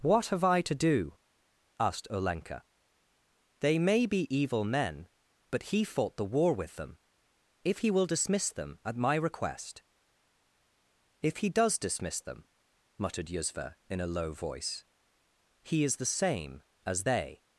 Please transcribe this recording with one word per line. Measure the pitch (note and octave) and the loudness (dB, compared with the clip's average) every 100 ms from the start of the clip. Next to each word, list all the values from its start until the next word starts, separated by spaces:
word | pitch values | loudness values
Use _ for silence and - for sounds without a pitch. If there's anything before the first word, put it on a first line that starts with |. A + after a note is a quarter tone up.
"What | D3 A3 - | 6 4 4
have | F#3 | 2
I | F3+ F3+ | 4 4
to | F3 | 2
do?" | C#3+ D#3+ C#3 D2+ - _ _ _ _ _ - | 2 4 4 0 -8 _ _ _ _ _ 0
asked | A2 - - | 0 0 -6
Olenka. | G2+ F#2+ E2+ - B1 _ _ _ _ _ _ _ _ _ _ | -2 0 -2 -6 -12 _ _ _ _ _ _ _ _ _ _
"They | C#3+ D#3+ | 2 4
may | F3 A3 | 4 4
be | A#3+ G3 D#3 | 2 0 0
evil | C3+ C#3 A2+ | 0 2 0
men, | G#2 C3+ A2 D2 F2+ _ _ _ _ | 0 0 -2 -4 -14 _ _ _ _
but | A#2+ | -6
he | - G#3 | 0 0
fought | G#3+ - G2+ - | 0 0 -2 -2
the | |
war | G2+ C3 F3 | -2 2 2
with | A2+ D#2+ | 2 -4
them. | - C#2 - _ _ _ _ _ _ | -8 -12 -14 _ _ _ _ _ _
If | - G3+ | -4 0
he | A3+ | 2
will | F#3+ F3+ | 4 2
dismiss | E3 - G3 - | 0 0 0 0
them | - D2 - | -4 -10 -8
at | G#2+ A#2 | -6 0
my | B2 | 2
request?" | D3+ D#3+ - F2 C2+ - - _ _ _ _ _ _ _ _ _ _ _ _ _ _ | 2 0 -2 -4 -4 -14 -16 _ _ _ _ _ _ _ _ _ _ _ _ _ _
"If | D#3 - | -4 0
he | G#3 | 0
does | G#3+ A3+ - | 2 2 2
dismiss | F#2+ - F2 - | -2 -4 -4 -6
them," | - - - _ _ _ _ - | -8 -14 -16 _ _ _ _ -4
muttered | F#2+ - E2 | -4 -4 -6
Yuzva, | F2 D2+ E2+ - - _ | -4 -4 -6 -10 -12 _
in | F#2 | -4
a | F2 | -2
low | F2 E2 | -2 -4
voice, | D2+ E2 C2 - - _ _ _ _ _ _ _ _ | -4 -6 -6 -8 -8 _ _ _ _ _ _ _ _
"he | - D#3+ | -2 0
is | C#3+ C#3+ | 2 0
the | |
same | B2+ - F#3+ A2+ C#2+ C#2 _ _ | -2 0 0 0 -6 -12 _ _
as | - F2+ | -4 -2
they." | C3+ A#2+ C#2 D#2 _ | 0 0 -2 -12 _